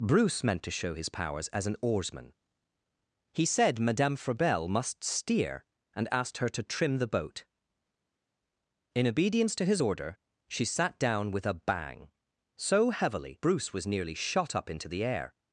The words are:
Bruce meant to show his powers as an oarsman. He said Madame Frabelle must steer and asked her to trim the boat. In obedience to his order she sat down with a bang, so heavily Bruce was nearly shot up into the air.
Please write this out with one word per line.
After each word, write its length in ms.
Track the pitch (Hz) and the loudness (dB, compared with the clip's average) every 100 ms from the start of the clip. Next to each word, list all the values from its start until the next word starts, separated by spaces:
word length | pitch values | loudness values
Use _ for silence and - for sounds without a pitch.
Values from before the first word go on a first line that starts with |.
Bruce 420 | 107 175 214 - | 4 4 4 2
meant 200 | 117 92 | 0 0
to 80 | - | -4
show 240 | - 87 | -4 -4
his 140 | 80 78 | -4 -6
powers 380 | - 80 73 78 | -4 -4 -4 -4
as 180 | 104 98 | -4 -2
an 80 | 104 | -2
oarsman. 540 | 120 104 90 69 62 _ _ _ _ _ _ _ _ _ _ | 0 0 -2 -10 -16 _ _ _ _ _ _ _ _ _ _
He 120 | - | -2
said 340 | 165 - 226 117 | 0 4 2 4
Madame 360 | 117 110 139 | 2 4 2
Frabelle 520 | 139 - 117 165 92 85 | 0 -4 0 2 2 2
must 360 | 101 131 - | 0 -2 -6
steer 600 | - - - 233 80 67 _ _ _ | -6 -4 0 0 0 -4 _ _ _
and 120 | - 113 | -6 -2
asked 280 | 127 123 - | -2 -4 -2
her 100 | 120 | -2
to 140 | - | -2
trim 340 | 110 - 160 135 | -6 -2 0 0
the 80 | |
boat. 400 | 120 98 78 - - _ _ _ _ _ _ _ _ _ _ _ _ _ _ | 0 0 -2 -12 -18 _ _ _ _ _ _ _ _ _ _ _ _ _ _
In 100 | 123 | 2
obedience 480 | 123 113 202 226 226 | 2 4 4 4 2
to 100 | - | 2
his 180 | 185 202 | 2 4
order 340 | 117 80 71 90 _ _ _ | 2 0 -6 -10 _ _ _
she 160 | - | -4
sat 340 | 117 - 175 - | -2 0 -2 0
down 320 | 123 107 104 | 0 2 0
with 160 | 98 104 | -2 -2
a 80 | |
bang, 540 | 87 - 90 73 62 78 _ _ _ _ - | -2 -2 -2 -4 -12 -20 _ _ _ _ -10
so 340 | - 196 240 | 2 4 4
heavily 520 | 214 160 101 69 67 | 2 0 -2 -6 -2
Bruce 320 | 156 180 - | 0 2 0
was 140 | 98 95 | -4 -2
nearly 260 | 101 85 | -2 -2
shot 440 | 80 - 190 170 - | -4 -2 -2 0 -4
up 120 | - | -4
into 200 | 80 80 | -8 -6
the 160 | 87 | -4
air. 300 | 117 107 64 _ _ | -2 -2 -6 _ _